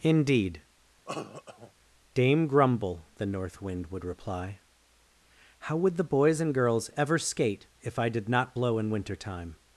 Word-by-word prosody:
"Indeed, 135 - +3 1.5
Dame 145 +6 +5
Grumble!" 115 - +3
the 105 - -4
North 95 -2 -6
Wind 90 -3 -7
would 95 0 -10
reply. 90 +1 -8 1.0
"How 155 - -4
would 180 +1 +2
the 190 - +1
boys 150 +2 +4
and 155 -3 +1
girls 115 -3 +2
ever 150 +3 +3
skate 105 -8 -1
if - - -9
I 115 0 +2
did 115 -2 -4
not 125 +1 +1
blow 120 -2 +1
in 110 0 -2
winter 100 -2 -4
time? 85 -5 -11
115 Hz, 145 wpm, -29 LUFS, 95-140 Hz, 1.5 s, Dame